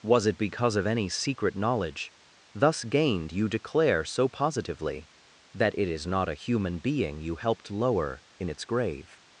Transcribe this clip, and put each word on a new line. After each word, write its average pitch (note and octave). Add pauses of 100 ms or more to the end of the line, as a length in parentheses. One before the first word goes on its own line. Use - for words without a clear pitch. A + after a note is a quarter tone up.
Was A2
it G#2
because A2
of G2
any A2
secret -
knowledge G2 (420)
thus C#3+
gained A2+
you G2+
declare A2
so B2+
positively D#2+ (440)
that G#2+
it G2
is D#2+
not F#2
a D#2+
human F#2
being E2+
you E2
helped A2+
lower G2+ (160)
in F2+
its -
grave?" F#2+ (180)